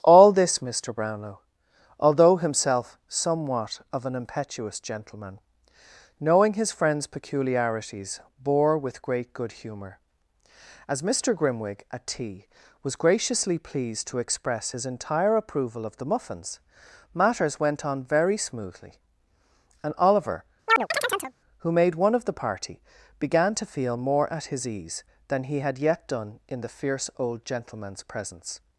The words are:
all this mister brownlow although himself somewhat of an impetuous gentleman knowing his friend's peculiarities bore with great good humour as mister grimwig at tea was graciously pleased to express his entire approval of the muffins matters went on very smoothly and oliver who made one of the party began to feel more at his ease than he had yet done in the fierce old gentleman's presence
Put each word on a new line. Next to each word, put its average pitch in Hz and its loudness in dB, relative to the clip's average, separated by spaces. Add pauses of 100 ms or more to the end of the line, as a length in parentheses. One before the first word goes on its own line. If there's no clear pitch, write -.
all 185 12
this 180 2
mister 123 -6
brownlow 107 -6 (580)
although 165 8
himself 139 0 (100)
somewhat 139 -4 (120)
of 131 -4
an 127 -6
impetuous 123 -6
gentleman 107 -12 (800)
knowing 185 4
his 214 -2
friend's 151 0
peculiarities 120 -4 (200)
bore 147 2
with 135 -8
great 123 -4
good 117 -6
humour 101 -14 (880)
as 135 -4
mister 240 0
grimwig 113 -2
at - -12
tea 101 -10 (340)
was 135 -4
graciously 190 0
pleased 123 -6
to 127 -4
express 117 -4
his 120 -8
entire 156 0
approval 123 -4
of 110 -8
the 127 -8
muffins 131 -6 (560)
matters 180 0
went 147 -2
on 135 -4
very 165 2
smoothly - -10 (840)
and 151 -6
oliver 180 2 (1120)
who 165 -2
made 170 4
one 202 2
of 233 -2
the - -4
party 101 -6 (360)
began 170 2
to - -8
feel 123 -4
more 139 0
at 156 -8
his 127 -8
ease 95 -10 (240)
than 131 -4
he 143 -4
had 135 -4
yet 156 0
done 107 -8
in 127 -8
the 120 -10
fierce 135 -4
old 120 -4
gentleman's 110 -10
presence - -12 (160)